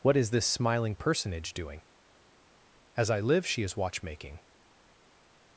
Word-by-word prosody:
What 140 +2 +5
is 125 -6 +3
this 120 -2 +3
smiling 115 -3 +1
personage 95 - -2
doing? 80 -4 -10 1.1
as 120 -2 +2
I 115 -3 +2
live 155 - +3
she 115 - +1
is 95 -4 -4
watchmaking! 90 -5 -6
110 Hz, 130 wpm, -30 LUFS, 90-120 Hz, 1.1 s, What